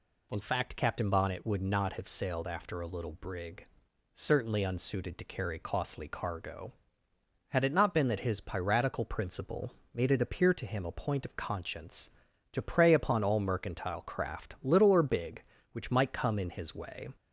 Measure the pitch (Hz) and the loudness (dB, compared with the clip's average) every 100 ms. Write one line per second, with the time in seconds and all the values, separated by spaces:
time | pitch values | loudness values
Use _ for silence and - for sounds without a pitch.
0 | _ _ _ 104 - 127 127 - 120 - | _ _ _ -8 -2 -2 -2 0 -2 0
1 | 104 95 98 92 113 98 95 101 98 - | 2 2 2 -2 -4 -2 0 0 0 -4
2 | 98 - 95 82 85 82 - 87 85 90 | -2 0 0 -4 -4 -6 -6 -8 -6 -6
3 | 82 82 92 90 85 90 - _ _ _ | -6 -8 -8 -8 -10 -12 -20 _ _ _
4 | _ - - 147 113 107 95 90 - 98 | _ -6 2 4 4 0 0 0 0 0
5 | 90 87 - - 90 82 - 98 87 - | -6 -10 -10 -4 -4 -4 -2 -2 -2 -4
6 | 76 - 90 85 - - - - _ _ | -8 -6 -4 -4 -10 -12 -14 -16 _ _
7 | _ _ _ _ _ 135 135 160 208 165 | _ _ _ _ _ 0 2 4 4 4
8 | 135 107 120 107 - 101 92 113 127 - | 2 2 0 -2 -2 -2 2 2 2 -2
9 | 113 - 92 - - - - - _ 117 | -2 -2 -2 -4 -4 -6 -8 -12 _ -2
10 | 131 131 120 - 180 185 98 104 85 - | 2 2 2 4 4 4 -2 -4 -4 -4
11 | - 139 - - - 98 - - 85 - | -2 -2 -4 -8 -4 -4 -4 -10 -6 -4
12 | - _ _ _ _ - - - 170 156 | -4 _ _ _ _ -6 0 6 8 8
13 | - 117 101 107 95 92 101 85 92 85 | 4 2 2 2 2 0 -4 -6 -6 -6
14 | - - - 80 - - 127 180 208 185 | -8 -4 -4 -6 -12 -8 2 6 8 6
15 | 147 90 82 95 - _ _ 117 - 123 | 4 0 -2 -10 -20 _ _ -10 0 2
16 | 135 - 120 104 90 - 82 - - - | 2 0 0 0 -2 -4 -8 -8 -12 -10
17 | - - _ | -12 -12 _